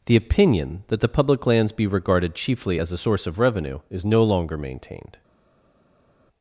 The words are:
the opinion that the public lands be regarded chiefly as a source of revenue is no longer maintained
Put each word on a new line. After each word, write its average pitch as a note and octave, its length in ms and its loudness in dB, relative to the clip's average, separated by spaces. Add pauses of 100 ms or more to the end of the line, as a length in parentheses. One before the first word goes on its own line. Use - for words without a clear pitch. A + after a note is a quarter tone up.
the A#2+ 100 4
opinion G2+ 720 2
that A2 120 -4
the A#2+ 80 0
public C#3 380 0
lands A2+ 260 2
be A2 140 -2
regarded F2+ 480 0
chiefly G2 460 -4
as D#2+ 140 -4
a F2 60 -6
source G#2 300 -2
of E2+ 140 -6
revenue F2+ 400 0 (100)
is F#2 160 -10
no A2 180 4
longer F2 340 0
maintained C2 600 -12 (1200)